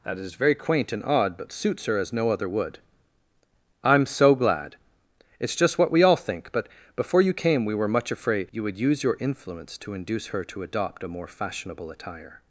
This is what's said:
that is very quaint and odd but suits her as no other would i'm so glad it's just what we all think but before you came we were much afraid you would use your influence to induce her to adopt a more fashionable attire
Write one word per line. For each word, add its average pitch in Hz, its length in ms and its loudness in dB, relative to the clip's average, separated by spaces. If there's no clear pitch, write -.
that 95 140 -6
is 95 180 -10
very 143 200 2
quaint 151 360 -2
and 107 120 -6
odd 104 340 0
but - 140 -12
suits - 340 -4
her 107 120 0
as 95 160 -4
no 117 160 0
other 101 180 -2
would 90 320 -4
i'm 139 220 6
so 139 300 6
glad 90 420 0
it's - 160 -4
just 170 220 2
what 180 140 4
we 165 120 6
all 185 120 8
think - 360 -8
but 117 160 -2
before 175 260 2
you 190 120 2
came 156 320 0
we 107 100 -2
were 104 120 0
much 117 240 0
afraid 107 400 -4
you 113 120 -6
would 101 160 -6
use 135 240 0
your 127 160 0
influence 92 600 -8
to 104 140 -10
induce 101 340 -6
her 95 180 -6
to - 180 -10
adopt 90 400 -6
a 92 40 -8
more 87 200 -8
fashionable 85 640 -10
attire 80 480 -16